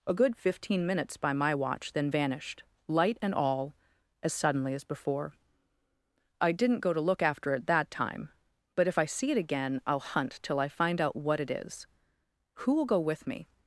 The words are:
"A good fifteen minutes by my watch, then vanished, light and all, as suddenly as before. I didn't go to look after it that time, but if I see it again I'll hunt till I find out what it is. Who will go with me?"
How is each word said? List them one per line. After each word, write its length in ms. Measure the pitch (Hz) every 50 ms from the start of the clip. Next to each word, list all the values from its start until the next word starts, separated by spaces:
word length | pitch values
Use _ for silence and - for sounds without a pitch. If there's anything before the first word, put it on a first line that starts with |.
| _
"A 80 | - 175
good 200 | 190 247 269 233
fifteen 520 | - - 185 180 - - - 202 180 175
minutes 280 | 175 196 165 - - -
by 160 | - - 147
my 220 | 139 139 143 151 151
watch, 400 | 139 135 131 135 - - - -
then 160 | 151 143
vanished, 560 | 147 139 151 147 135 131 117 - - - - - _ _ _ _
light 320 | - 156 165 170 208 233 -
and 140 | - 196 190
all, 400 | - 143 135 135 135 135 147 - _ _ _ _ _ _ _ _ _
as 100 | - 165
suddenly 400 | - - - 151 139 139 131 135
as 120 | 135 139 -
before. 500 | - - - - 147 139 143 147 151 - _ _ _ _ _ _ _ _ _ _ _ _ _ _ _ _ _ _ _ _ _
I 120 | 175 170
didn't 280 | 170 175 240 247 247 -
go 120 | - 180
to 80 | 165 160
look 200 | 151 175 190 -
after 320 | 170 156 147 - - 143
it 140 | 139 127 123
that 240 | - 170 160 147 _
time, 400 | - - 123 - - - - - _ _ _ _ _ _ _ _ _
but 100 | - 175
if 100 | 180 -
I 100 | 175 156
see 260 | 151 - - - 277
it 60 | 302 233
again 420 | 170 151 147 139 135 135 135 127 _ -
I'll 260 | 143 139 - - -
hunt 240 | 151 135 131 - -
till 180 | - - 151 139
I 80 | 139 147
find 320 | - - 170 170 175 170
out 160 | 160 143 -
what 240 | - 147 151 151 151
it 100 | 147 127
is. 380 | 131 - - - - - - _ _ _ _ _ _ _ _ _ _ _ _ _ _ -
Who 160 | - 247 285
will 120 | 320 302
go 140 | 240 220 180
with 260 | 160 156 156 - -
me?" 220 | 135 - - 165 _ _ _ _